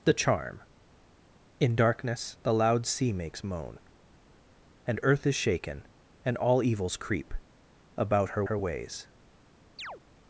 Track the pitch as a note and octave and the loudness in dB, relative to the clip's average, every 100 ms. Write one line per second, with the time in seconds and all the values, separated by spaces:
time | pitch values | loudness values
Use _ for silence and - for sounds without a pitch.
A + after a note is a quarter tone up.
0 | - - - F#2+ B1+ - - _ _ - | 2 2 2 0 -2 -12 -18 _ _ -20
1 | _ _ _ - _ _ B2+ A#2 A2+ A#2 | _ _ _ -20 _ _ 0 4 4 2
2 | A#2+ A#2 - - B2+ A2+ A2+ A#2+ A#2 - | -4 -6 -8 -4 0 4 4 2 0 -2
3 | B2+ F#2+ D#2+ - G2+ F2 C2 A1 - - | 0 -2 -6 -8 -6 -6 -8 -12 -20 -20
4 | - - _ - - _ _ - - G#2+ | -20 -20 _ -20 -20 _ _ -10 -6 0
5 | C3 C#3 D3 C3+ A#2 F2 - C#2+ - _ | 2 2 2 0 0 0 -2 -10 -14 _
6 | _ _ C3+ A#2+ A#2 B2+ B2 G#2+ F2+ - | _ _ -4 0 2 4 4 0 -2 -4
7 | - F2+ - - - - _ - _ - | -2 -4 -2 -8 -8 -20 _ -20 _ -4
8 | G#2 G#2 F#2+ - G2 G#2 F#2+ C#2 A#1+ - | 2 2 2 -2 -2 -2 -4 -6 -8 -14
9 | - - - _ _ _ - - - C#5+ | -16 -20 -20 _ _ _ -20 -16 -16 -16
10 | _ - | _ -20